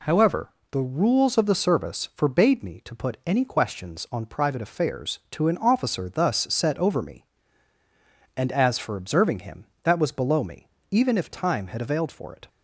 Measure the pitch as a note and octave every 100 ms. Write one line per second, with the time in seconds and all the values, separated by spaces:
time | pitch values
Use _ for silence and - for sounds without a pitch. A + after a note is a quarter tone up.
0 | - F3 G#3+ D#2+ - _ _ C#3 C3 C3+
1 | G#3+ C4 C4+ A#3+ G#3 F#3+ - E3+ E2+ -
2 | - - C#3+ C3 A#3+ C4+ F#2+ D#2+ - A#2+
3 | C3 B2 - G#3+ B3+ - A#2 - F2+ E2+
4 | - A#2+ A2+ - D3 C3 G#2 - D#3+ B1+
5 | C2 - _ - D#3 E3+ A3+ C4 B2+ -
6 | F#2 D#3 D#3+ A#2+ - - D#3+ C#3+ F#3+ D#3+
7 | C#2+ C2+ _ _ _ _ _ _ _ _
8 | _ _ _ - B2+ C#3 B2+ A#2 - G2+
9 | F#2 D#3 G#3 G#2 E2+ - - _ E3 F3
10 | D#3 - B2+ D#3 G2 C#2+ _ _ _ G3+
11 | B3+ A3+ - - F#3 C3 F#2 A2+ A#2+ D3+
12 | E3 - - - - _